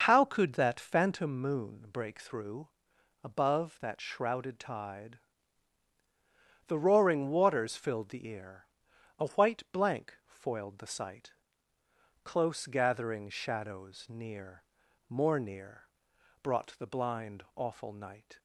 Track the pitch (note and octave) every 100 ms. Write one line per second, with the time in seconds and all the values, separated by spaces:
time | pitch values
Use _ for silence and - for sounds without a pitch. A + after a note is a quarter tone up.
0 | - B3+ C#4 - F3+ B2 B2 - - E3+
1 | F#3+ - D#3 C3 C#3 C#3 G#2 G#2 G#2+ B2
2 | G#2+ - - A#2+ G#2 A#2 D3+ _ _ _
3 | _ _ C3 G#2+ C#3 D3+ E3 - A#2 -
4 | - - A#2+ B2+ B2+ A#2 - A2+ G#2 G2
5 | A2 A#2+ _ _ _ _ _ _ _ _
6 | _ _ _ _ _ _ - D#3+ F3 G#3
7 | F#3+ D3+ C#3 E3 G3 C#3 A2+ - D3 A2+
8 | G2 B2+ A2+ G#2 F#2 F#2+ _ _ _ _
9 | _ _ D#3 - G#3+ A3+ - F#3 G3+ B2+
10 | - - _ - - A2+ G2+ G2 A2 -
11 | F#2+ G#2 - _ _ _ _ _ _ _
12 | _ _ - E3+ E3 D#3 - C3 B2 B2
13 | A#2 A2 G2+ - - A2+ G#2 F#2+ F#2+ F#2+
14 | - A2+ A2+ G#2 F#2+ F2+ _ _ _ _
15 | _ A#2+ D3+ D3+ G#2+ F#2+ G2 G#2+ - _
16 | _ _ _ _ C#3+ B2 - - A#2 C3
17 | A#2+ A2+ A2 G2+ - - A#2+ - A2+ G#2
18 | G2 G2+ _ -